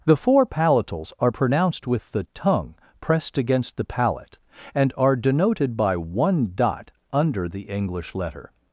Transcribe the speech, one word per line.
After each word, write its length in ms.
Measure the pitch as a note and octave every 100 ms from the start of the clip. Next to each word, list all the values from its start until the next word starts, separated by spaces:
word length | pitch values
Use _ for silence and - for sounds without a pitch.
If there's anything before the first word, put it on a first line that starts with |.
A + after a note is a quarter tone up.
The 120 | - D3+
four 280 | - C4+
palatals 680 | B3+ D#3 D#3+ C3 - D#2+ D#2+ -
are 120 | B2
pronounced 580 | - B2+ C#3+ F3+ - B2
with 240 | A#2+ _
the 120 | G#2+ F2+
tongue 400 | - G3 C#3+ D#2 - _ _
pressed 360 | - D#3+ - C#3+
against 400 | B2 C3 B2 -
the 80 |
palate, 540 | A2+ - A#2+ D2 - - _ - -
and 180 | C#3 C#3 -
are 200 | C3+ C3
denoted 600 | C3 C#3 G#3+ A3+ C#3 A2+
by 200 | G#2 F2+
one 560 | E2 F#2 E3 F3 G#2+
dot 360 | F2+ B2+ - - _ _
under 360 | C#3 D#3+ G#2+ F2
the 140 | G2
English 520 | G2 G2+ G2 F2+ E2+
letter. 380 | F#2+ F2 C#2+ - _ _